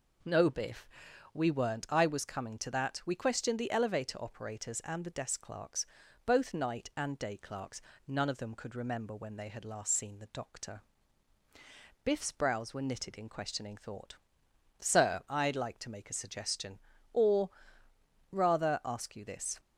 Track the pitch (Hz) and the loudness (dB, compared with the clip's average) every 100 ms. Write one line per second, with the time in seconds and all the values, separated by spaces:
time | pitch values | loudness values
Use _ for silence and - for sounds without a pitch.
0 | _ _ 170 - 151 131 110 - - - | _ _ 4 6 6 4 -6 -6 -16 -20
1 | - - - 151 165 139 120 113 - 151 | -20 -20 -14 2 2 4 0 0 2 6
2 | 165 147 - - 117 110 127 131 131 - | 6 4 -4 -6 -6 -6 -2 0 -2 -4
3 | - 175 262 - - 220 233 226 233 170 | -4 0 2 2 0 0 0 2 2 2
4 | 131 - 117 - 110 110 - 113 - 165 | -2 -8 -10 -8 -10 -8 -6 -6 -4 -6
5 | 170 - 131 - - 104 - - - - | -4 -6 -4 -6 -6 -12 -6 -6 -6 -12
6 | - - - 247 262 165 127 120 - - | -20 -8 4 4 4 -2 -2 -2 -8 -4
7 | 143 139 113 104 - 101 95 - - - | -4 -4 -6 -6 -8 -10 -8 -14 -18 -20
8 | - 139 143 131 113 113 117 120 120 117 | -4 0 0 0 -6 -8 -8 -6 -2 -4
9 | 107 107 107 107 107 107 110 107 98 - | -4 -8 -8 -8 -8 -10 -10 -8 -2 -2
10 | 104 101 107 - - - - 104 _ _ | -2 -12 -10 -10 -10 -12 -12 -12 _ _
11 | _ _ _ _ _ - - - - _ | _ _ _ _ _ -20 -20 -20 -20 _
12 | - 294 - - 143 113 113 135 135 120 | 0 0 -2 0 0 0 -4 -4 -4 -4
13 | - - 110 - 101 - 107 104 - 101 | -6 -10 -12 -8 -6 -6 -8 -10 -10 -10
14 | - - _ _ _ _ _ _ - 180 | -12 -20 _ _ _ _ _ _ 4 6
15 | 120 92 - 143 143 135 117 - 127 104 | 6 2 -2 0 2 0 -4 -6 -10 -10
16 | - - 101 - 95 - 98 98 - _ | -8 -10 -8 -6 -4 -4 -6 -12 -18 _
17 | _ 247 214 202 196 - - - - _ | _ 6 6 6 2 -4 -20 -20 -20 _
18 | _ _ _ 190 180 165 156 151 - 120 | _ _ _ 4 6 6 4 2 -2 -4
19 | - 107 104 98 - - _ | -6 -10 -10 -8 -6 -8 _